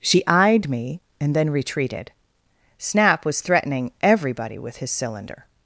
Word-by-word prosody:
She 180 -1 +3
eyed 195 +3 +5
me 130 +6 -6 0.2
and 145 0 -1
then 155 -1 +1
retreated. 135 -3 -4 0.7
Snap 210 0 +3
was 150 -1 -2
threatening 140 -7 0
everybody 130 - +1
with 120 +1 -12
his 130 - -8
cylinder. 115 -7 -7
145 Hz, 140 wpm, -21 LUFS, 125-175 Hz, 0.7 s, eyed